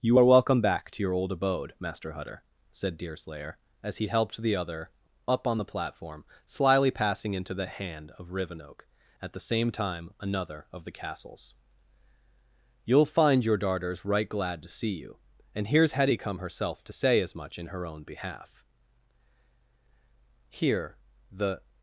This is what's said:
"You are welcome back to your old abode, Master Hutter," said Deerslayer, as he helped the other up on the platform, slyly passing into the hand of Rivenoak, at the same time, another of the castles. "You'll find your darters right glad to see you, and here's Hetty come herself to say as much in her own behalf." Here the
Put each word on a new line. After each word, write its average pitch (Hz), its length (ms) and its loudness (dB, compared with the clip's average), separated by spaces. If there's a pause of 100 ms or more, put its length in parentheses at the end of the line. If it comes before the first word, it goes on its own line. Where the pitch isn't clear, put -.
"You 117 160 6
are 123 80 10
welcome 127 360 8
back 98 320 4
to - 100 -4
your 95 100 2
old 92 200 0
abode, 87 480 -2
Master 82 320 -8
Hutter," - 320 -10 (260)
said 90 260 -4
Deerslayer, 78 640 -10 (240)
as 104 140 -6
he 110 100 -2
helped 113 340 0
the 110 140 2
other 85 380 -4 (340)
up 127 180 0
on 117 140 0
the 104 80 -2
platform, 80 580 -8 (220)
slyly 135 460 4
passing 104 420 -2
into 95 220 -4
the 92 100 -2
hand 82 540 -10
of 87 140 -12
Rivenoak, 85 520 -6 (380)
at 92 100 -10
the 95 60 -8
same 117 320 0
time, 85 400 -4 (100)
another 92 500 -4
of 87 140 -14
the 87 60 -10
castles. - 640 -12 (1300)
"You'll 143 220 6
find 143 360 4
your 107 140 2
darters 92 480 -2
right 101 240 0
glad 90 320 -4
to 80 80 -16
see 110 240 -4
you, 69 240 -10 (380)
and 104 140 -4
here's 151 240 4
Hetty 135 260 2
come 95 200 -4
herself 90 460 -4
to - 80 -12
say 127 300 4
as 90 160 -4
much 76 200 -10
in 85 120 -8
her 90 180 -6
own 80 160 -10
behalf." 78 640 -12 (1800)
Here 101 500 -2 (320)
the 98 320 -2 (200)